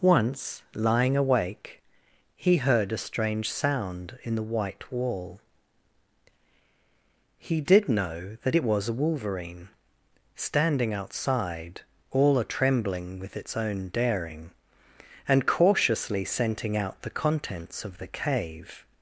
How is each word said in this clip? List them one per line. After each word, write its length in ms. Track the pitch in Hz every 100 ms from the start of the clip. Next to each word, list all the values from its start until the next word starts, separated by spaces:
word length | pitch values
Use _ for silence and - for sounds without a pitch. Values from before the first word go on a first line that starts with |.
Once, 600 | 180 160 113 143 - - _
lying 420 | 113 110 117 127
awake, 640 | 139 135 123 90 107 - - _ _ _ _ _
he 220 | _ 180 175
heard 340 | 127 117 98
a 60 | 104
strange 540 | - - 110 107 110
sound 680 | - 143 139 98 90 90 123
in 100 | 120
the 80 | 113
white 500 | 110 113 98 - -
wall. 480 | 123 127 95 90 95 _ _ _ _ _ _ _ _ _ _ _ _ _ _ _ _ _ _ _ _
He 240 | - 160
did 260 | 143 202 202
know 500 | 107 90 82 92 110
that 120 | 127
it 80 | 160
was 260 | 123 104 104
a 60 |
wolverine, 760 | 117 156 151 107 92 87 87 90 _ _ _ _ _ _ -
standing 580 | - 147 165 139 113
outside, 880 | 104 95 - - 127 92 82 85 90 - _ _
all 260 | 135 143 135
a 80 | -
trembling 760 | - 131 131 101 90 90 95
with 160 | 95 107
its 220 | - 113
own 320 | 110 98 92
daring, 600 | 117 123 101 82 78 82 _ _ _ _ _ - - -
and 200 | 135 -
cautiously 760 | - 175 202 - 110 - 101
scenting 540 | 95 - 113 110 107 107
out 240 | 98 -
the 80 | -
contents 760 | - 151 156 - 90 82 -
of 140 | 101 90
the 100 | 98
cave. 800 | - 151 131 82 80 92 - _ _